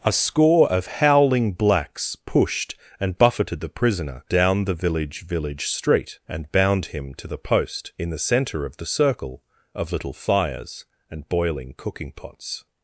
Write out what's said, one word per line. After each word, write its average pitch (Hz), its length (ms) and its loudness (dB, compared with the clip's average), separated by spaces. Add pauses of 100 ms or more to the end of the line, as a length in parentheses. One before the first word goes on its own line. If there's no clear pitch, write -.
A 107 80 2
score 156 600 4
of - 260 -2
howling 139 540 4
blacks 92 640 0
pushed - 580 0 (260)
and 95 200 -4
buffeted 104 420 2
the 82 80 -6
prisoner 85 640 -2
down 92 340 2
the 92 100 0
village 80 500 -2
village 78 420 -4
street - 600 0
and 80 280 -8
bound 95 400 2
him 69 220 -6
to - 120 -14
the 76 100 -6
post - 600 -2
in 85 100 -4
the 78 160 -4
centre 120 380 0
of 67 140 -8
the 82 80 -8
circle 123 580 -2 (320)
of 85 160 -4
little 73 220 -4
fires 76 720 -2 (260)
and 78 160 -10
boiling 78 480 -2
cooking 76 380 -8
pots. - 500 -14 (200)